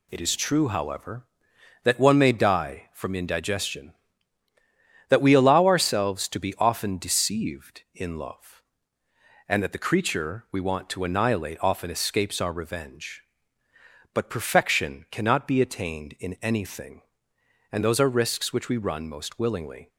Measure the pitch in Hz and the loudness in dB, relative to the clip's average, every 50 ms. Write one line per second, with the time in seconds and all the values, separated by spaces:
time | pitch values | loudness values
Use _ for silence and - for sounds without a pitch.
0 | _ _ - - 85 82 - - - - 143 151 156 123 101 87 73 73 71 76 | _ _ -10 -6 -4 -4 -2 -2 -2 0 2 2 2 2 0 -2 -4 -4 -8 -10
1 | - - 110 127 - _ _ _ _ _ _ _ - - _ _ _ 117 123 - | -10 -12 -12 -12 -14 _ _ _ _ _ _ _ -20 -20 _ _ _ 0 2 6
2 | 127 139 139 143 139 127 120 101 110 101 95 87 78 69 69 - - _ _ - | 6 6 8 8 6 6 6 4 4 4 4 2 0 -4 -10 -14 -18 _ _ -10
3 | - 98 95 92 90 85 85 85 80 - 101 101 - - - 71 67 73 _ _ | -8 -6 -4 -4 -2 -2 -2 -2 -2 -4 -4 -4 -4 -6 -8 -10 -14 -18 _ _
4 | _ _ _ _ _ _ _ _ _ _ _ _ _ _ _ _ _ _ _ - | _ _ _ _ _ _ _ _ _ _ _ _ _ _ _ _ _ _ _ -20
5 | _ _ 139 131 139 139 139 139 127 131 143 165 185 190 185 170 - - - 104 | _ _ 4 6 8 8 8 8 8 8 8 8 6 6 4 4 2 0 0 0
6 | 101 101 95 98 - - - 104 90 98 95 - 107 117 110 - - 104 95 90 | 0 -2 -2 -4 -6 -6 -6 -6 -6 -6 -2 2 2 2 2 2 -4 -4 -4 -4
7 | - 90 - - - - 196 226 190 87 71 67 - - _ - _ _ _ - | -4 -2 0 0 0 0 -2 -4 -4 -6 -6 -10 -16 -20 _ -20 _ _ _ -8
8 | 95 87 82 78 69 - - _ _ - - _ _ _ _ _ _ _ _ _ | -6 -6 -6 -8 -8 -10 -12 _ _ -20 -20 _ _ _ _ _ _ _ _ _
9 | _ _ _ _ _ _ _ - _ - 101 101 95 90 - - - - 165 190 | _ _ _ _ _ _ _ -20 _ -2 -2 0 0 -2 -6 -6 -2 0 0 0
10 | 180 - - 92 78 78 87 113 _ _ - 98 90 95 95 92 87 - - 92 | 0 -2 -4 -4 -4 -4 -8 -10 _ _ -6 -4 -2 -2 -4 -4 -6 -8 -6 -6
11 | 92 87 90 101 110 123 117 87 78 76 80 - - 95 92 - - 87 82 - | -4 -2 0 2 2 2 2 0 -4 -8 -6 0 0 0 0 0 -6 -8 -6 -4
12 | - - - 110 101 98 - - 101 87 82 85 82 - 87 85 78 69 64 76 | -4 -2 -2 -2 -2 -2 -4 -4 -4 -4 -4 -6 -8 -8 -10 -10 -10 -14 -16 -16
13 | - - - - _ _ _ _ _ _ _ _ _ _ _ _ - - _ _ | -16 -16 -16 -16 _ _ _ _ _ _ _ _ _ _ _ _ -20 -20 _ _
14 | _ _ _ 113 - _ - 123 - - - 180 - - - - 90 73 67 69 | _ _ _ -6 -6 _ -8 -8 -6 2 2 2 2 4 -2 -2 -2 -4 -8 -12
15 | 78 _ - - 107 110 127 143 - - 135 131 123 - - - 98 82 80 76 | -16 _ -8 -2 2 2 2 2 0 0 2 2 2 0 -2 -8 -6 -6 -6 -8
16 | 76 73 - _ - 90 92 _ - 110 113 110 95 - - - 69 65 65 - | -12 -14 -14 _ -10 -10 -8 _ -4 -2 -2 -2 -4 -6 -10 -14 -14 -14 -18 -20
17 | _ _ _ _ _ _ _ _ _ _ _ _ _ _ - 104 104 110 117 117 | _ _ _ _ _ _ _ _ _ _ _ _ _ _ -4 0 0 0 2 2
18 | 139 135 120 120 117 - - - - - - 120 - - 127 117 98 101 78 78 | 2 2 2 0 0 0 -2 -6 -6 -4 -4 -4 -2 -2 -4 -2 -2 -4 -4 -4
19 | 80 78 73 76 - - - - 117 117 107 90 78 71 65 - 62 _ _ | -8 -10 -10 -10 -12 -12 -6 -4 -2 -2 -2 -4 -8 -10 -12 -16 -18 _ _